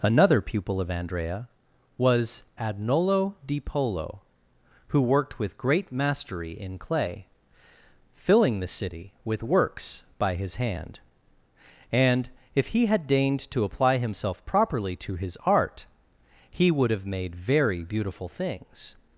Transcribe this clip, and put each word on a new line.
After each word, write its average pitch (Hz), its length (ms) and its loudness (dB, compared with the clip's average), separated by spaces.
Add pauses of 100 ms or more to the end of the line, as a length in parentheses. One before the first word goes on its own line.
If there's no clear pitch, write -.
Another 127 380 6
pupil 98 400 -4
of 87 80 -2
Andrea 87 580 -4 (480)
was 120 460 2 (180)
Agnolo 156 760 0 (100)
di 143 140 -4
Polo, 104 600 -4 (680)
who 147 120 2
worked 135 380 0
with 104 180 -4
great 160 340 0
mastery 127 680 -4
in 95 200 -8
clay, 92 480 -4 (920)
filling 175 460 4
the 92 80 -4
city 87 420 -6 (140)
with 110 180 -2
works - 600 0 (140)
by 95 180 0
his 95 200 -4
hand; 95 460 -6 (920)
and 127 380 2 (260)
if 139 120 2
he 240 180 2
had 196 240 0
deigned 135 320 4 (100)
to 120 140 2
apply 131 320 2
himself 107 480 -4
properly 127 500 0
to 92 220 -6
his 90 280 -6
art, 175 420 0 (600)
he 180 220 4
would 131 200 2
have 98 140 -2
made 92 300 -6
very 98 480 0
beautiful 95 460 -4
things. - 680 -8 (220)